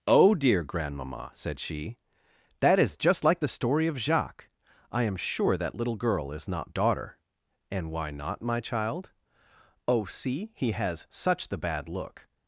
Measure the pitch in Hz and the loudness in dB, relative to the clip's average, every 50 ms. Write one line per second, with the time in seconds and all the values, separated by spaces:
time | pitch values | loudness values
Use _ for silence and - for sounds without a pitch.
0 | _ - 117 143 180 196 214 156 139 127 104 87 78 69 - 85 78 73 71 69 | _ 6 8 8 8 8 6 6 4 4 4 4 2 0 -4 -4 -2 -2 -4 -6
1 | 65 67 62 57 58 - - - - 82 71 69 - - 80 76 76 92 120 _ | -6 -8 -8 -10 -10 -12 -12 -6 -6 -4 -4 -4 -6 -6 -6 -6 -6 -8 -8 _
2 | _ _ _ _ _ _ _ _ _ _ _ _ - 147 185 196 151 110 - _ | _ _ _ _ _ _ _ _ _ _ _ _ 4 4 6 6 4 2 0 _
3 | - 165 185 - - 151 175 - 156 127 - - - 120 139 156 160 165 151 127 | 2 2 2 4 2 2 2 2 -2 -4 -2 -2 0 0 0 2 0 -2 -2 -4
4 | 104 147 160 147 82 - - - - _ _ _ _ _ _ _ _ _ - 120 | -2 0 0 0 0 -4 -10 -18 -20 _ _ _ _ _ _ _ _ _ -2 0
5 | 120 107 95 90 - - - - 208 156 98 78 87 76 - - 117 120 117 101 | 0 0 -2 -2 -4 -6 -2 0 2 2 2 0 0 -4 -2 -2 -2 -2 -2 0
6 | 117 117 101 82 69 69 76 76 - - 92 - - - - 92 101 117 104 65 | 0 0 0 0 -2 -4 -6 -6 -4 -4 -4 -4 -4 -6 -2 0 2 2 2 0
7 | 58 - - _ _ _ _ _ _ _ _ _ _ _ 101 95 82 80 80 80 | -4 -10 -12 _ _ _ _ _ _ _ _ _ _ _ -6 -4 -4 -4 -4 -4
8 | 78 76 73 71 73 78 101 - - 120 120 117 110 - 127 113 107 110 127 180 | -4 -4 -6 -6 -6 -6 -6 -4 -4 -2 -2 -2 -4 -4 -4 -2 -2 -2 -4 -6
9 | 185 - _ _ _ _ _ _ _ _ _ - _ _ _ _ _ - 127 117 | -10 -12 _ _ _ _ _ _ _ _ _ -20 _ _ _ _ _ 2 2 2
10 | 104 92 - - - 131 127 160 208 220 _ - 139 117 101 90 107 92 85 80 | 0 -2 -6 -4 -4 -2 -4 -4 -6 -8 _ -2 -2 -2 0 0 -2 -2 -4 -4
11 | - _ - - - 180 180 - - - 101 82 82 87 80 76 80 82 85 95 | -8 _ -4 -2 0 0 0 0 -2 -6 -6 -4 -2 -2 -2 -4 -6 -6 -6 -6
12 | 80 - _ - - _ _ _ _ | -6 -8 _ -20 -20 _ _ _ _